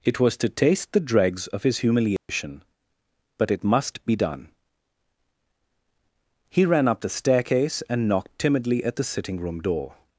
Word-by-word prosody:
It 120 0 0
was 120 -2 +4
to 115 - 0
taste 160 +7 +1
the 210 -5 +3
dregs 95 -7 +2
of 100 - -7
his 130 -3 +1
humiliation, 105 -11 -1 0.7
but - - +1
it - - -2
must 120 +6 0
be 115 - +1
done. 75 - -3 2.0
He 185 +1 +3
ran 155 -7 +4
up 110 -2 +1
the - - -4
staircase 130 +2 +1
and 120 -2 0
knocked 95 -1 -2
timidly 120 -5 +1
at 120 - -3
the 140 - -2
sitting 95 -6 -5
room 85 -1 -6
door. 70 - -4
120 Hz, 160 wpm, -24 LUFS, 100-130 Hz, 2.0 s, was